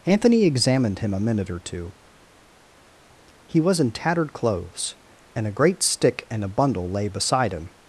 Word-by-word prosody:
Anthony 210 +4 +5
examined 130 - +2
him 110 -3 -3
a 95 - -4
minute 105 -3 -2
or 90 -1 -7
two; 85 -1 -11 1.5
he 165 - +1
was 180 +1 +2
in 125 -7 +2
tattered 165 +3 -2
clothes, 90 -7 -4 0.4
and 110 -2 -4
a - - -5
great 170 - +2
stick - - +2
and 110 -3 -5
a - - -5
bundle 100 -4 -1
lay 100 +2 -3
beside 105 +3 0
him. 85 +1 -11
115 Hz, 165 wpm, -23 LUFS, 95-155 Hz, 1.5 s, Anthony